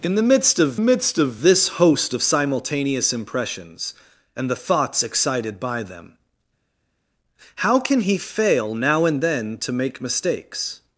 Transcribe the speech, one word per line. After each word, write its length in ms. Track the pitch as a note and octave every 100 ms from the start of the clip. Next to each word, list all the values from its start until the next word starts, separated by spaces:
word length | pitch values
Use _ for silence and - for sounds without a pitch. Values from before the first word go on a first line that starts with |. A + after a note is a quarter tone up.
In 120 | F3+
the 80 | G3+
midst 340 | A3+ C4 - -
of 240 | D3+ A#2+
midst 360 | A3+ B3+ - -
of 260 | C#3 G#2+
this 380 | D#3+ F3+ - -
host 340 | E3+ C#3+ -
of 80 | A#2+
simultaneous 920 | - D3+ C#3+ C3 - C#3+ C#3 C3 -
impressions 800 | A#2+ G#2 B2+ A2+ - E2+ D#2+ - - _ _ _ -
and 120 | B2+
the 60 |
thoughts 460 | B2 - E3+ C3 -
excited 580 | A#2 - D3 C3 A2 G2
by 220 | B2+ A#2+
them, 320 | G2+ F2 F2 _ _ _ _ _ _ _ _ _ _ _ _ _ - -
how 240 | F#3+ C4
can 220 | B3+ C4+
he 160 | F#3+ F#3+
fail 580 | - - G#3+ C#3 G#2+ A2+
now 300 | C3+ D#3 E3
and 160 | C#3+
then 340 | E3 C#3+ G#2+ A2
to 120 | -
make 300 | B2 C3+ -
mistakes? 800 | B2+ - F3+ G#2 - - - - _